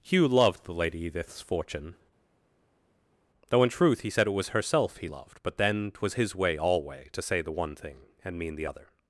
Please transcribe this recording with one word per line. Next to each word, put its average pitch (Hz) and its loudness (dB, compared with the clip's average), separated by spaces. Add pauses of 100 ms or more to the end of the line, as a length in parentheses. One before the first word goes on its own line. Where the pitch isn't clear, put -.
Hugh 180 4
loved 123 6
the 90 -10
Lady 82 -2
Edith's 85 -6
fortune, 82 -6 (1500)
though 123 6
in 123 6
truth 151 2
he 107 -6
said 107 2
it 104 -2
was 98 -2
herself 113 0
he 85 -8
loved 69 -14
but - -6
then 104 0
'twas 98 -4
his 113 -2
way, 90 0
alway, 73 -2
to - -8
say 90 -2
the 80 -6
one 80 -4
thing 71 -14 (280)
and 90 -8
mean 80 -6
the 78 -8
other. - -10 (200)